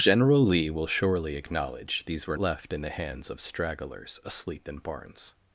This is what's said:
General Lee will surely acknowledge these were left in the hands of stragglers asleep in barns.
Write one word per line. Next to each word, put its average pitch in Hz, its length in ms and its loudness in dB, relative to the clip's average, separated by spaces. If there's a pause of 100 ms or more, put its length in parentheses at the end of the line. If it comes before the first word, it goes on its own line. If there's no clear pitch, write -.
General 131 420 8
Lee 85 280 4
will 80 160 -2
surely 85 480 0
acknowledge 71 680 -4
these 80 200 -4
were 82 140 -2
left 87 320 -2
in 76 120 -4
the 73 80 -6
hands 69 400 -8
of 65 100 -8
stragglers - 840 -6
asleep - 460 -4
in 73 80 -10
barns. - 560 -10 (220)